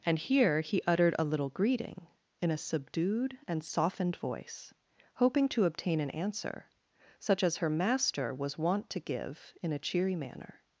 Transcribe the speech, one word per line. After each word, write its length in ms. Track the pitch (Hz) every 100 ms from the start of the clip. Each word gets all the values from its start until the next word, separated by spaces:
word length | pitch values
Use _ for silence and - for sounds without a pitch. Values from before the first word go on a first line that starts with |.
And 120 | - 160
here 440 | - 277 208 151
he 200 | 160 202 -
uttered 280 | 170 170 -
a 80 |
little 240 | 151 147 139
greeting, 580 | - 214 262 - - 170 _ _ _
in 80 | 170
a 80 | 156
subdued 800 | - 156 135 - 180 220 262 262 -
and 160 | 165
softened 520 | - - 165 - 180
voice, 580 | 175 127 - - - - _ _ _ _
hoping 320 | - 254 277 277
to 160 | -
obtain 340 | 180 - 180 160
an 100 | 147
answer, 560 | - 196 - - - - _ _ _ - _
such 240 | - 190
as 140 | 180 -
her 120 | 160
master 640 | 156 196 262 - - 120
was 240 | 131 139 -
wont 320 | 160 196 -
to 100 | 170
give 540 | - 123 85 151 - -
in 100 | 170
a 80 | 147
cheery 360 | - 175 190
manner. 460 | 180 131 - - - _ _